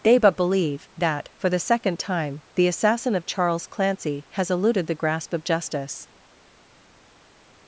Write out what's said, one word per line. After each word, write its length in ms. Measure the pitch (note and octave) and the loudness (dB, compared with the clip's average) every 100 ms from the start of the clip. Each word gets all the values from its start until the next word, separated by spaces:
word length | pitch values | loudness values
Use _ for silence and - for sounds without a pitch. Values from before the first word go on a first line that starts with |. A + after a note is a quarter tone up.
They 140 | A3 | 6
but 220 | A#3+ G#3 E3+ | 6 6 4
believe, 520 | F3+ G3 D#3+ C#3+ - - | 0 2 0 -2 -10 -2
that, 320 | E3 D3 - - | -2 -2 -8 -4
for 120 | F#3 | -2
the 100 | F3 | -2
second 400 | - A#3 - E3+ | 0 0 0 -4
time, 440 | - F3+ D3+ D3 - | -4 -4 -4 -6 -6
the 120 | - F3+ | 0 2
assassin 480 | F3 G#3+ A#3 B3+ | 2 0 0 0
of 100 | G3 | -2
Charles 420 | - - F3 E3+ - | -4 -2 0 0 -6
Clancy 600 | - G3 F#3+ D#3 C#3+ - | -2 -2 0 -4 -6 -6
has 200 | - F#3 | -6 -2
eluded 360 | F3+ G#3 A3 E3 | 2 2 0 -2
the 80 | |
grasp 380 | D#3+ D#3 D#3+ - | -2 -2 -2 -4
of 100 | E3 | -6
justice. 680 | - E3 - D3 C#3 - - - _ _ _ _ _ _ _ _ _ _ _ _ _ - | -2 -2 -2 -6 -6 -12 -16 -20 _ _ _ _ _ _ _ _ _ _ _ _ _ -20